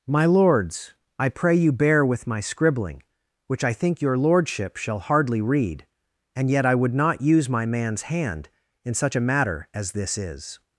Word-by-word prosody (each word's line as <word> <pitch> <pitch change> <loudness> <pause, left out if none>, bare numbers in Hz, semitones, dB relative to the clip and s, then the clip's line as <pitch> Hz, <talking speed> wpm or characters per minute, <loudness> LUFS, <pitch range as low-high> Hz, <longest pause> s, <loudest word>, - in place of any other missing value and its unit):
My 150 +3 +2
lords, 170 - +3 0.3
I 135 0 +1
pray 170 +8 +1
you 165 -3 +4
bear 150 +3 +4
with 125 -3 -1
my 110 -3 -4
scribbling, 110 - -2 0.4
which 130 - -5
I 120 - +2
think 175 +7 -2
your 135 -3 +1
lordship 150 - +1
shall 110 -2 -5
hardly 125 -1 0
read, 110 - -2 0.5
and 130 +1 -1
yet 135 0 +2
I 125 - +4
would 125 -1 +1
not 155 +3 +1
use 155 0 +4
my 115 -3 -2
man's 115 -2 -3
hand 120 - -5 0.3
in 120 -1 -6
such 140 +5 -1
a 130 - 0
matter 135 +3 -1
as 100 -2 -6
this 100 -3 -4
is. 85 -10 -10
130 Hz, 185 wpm, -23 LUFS, 110-150 Hz, 0.5 s, you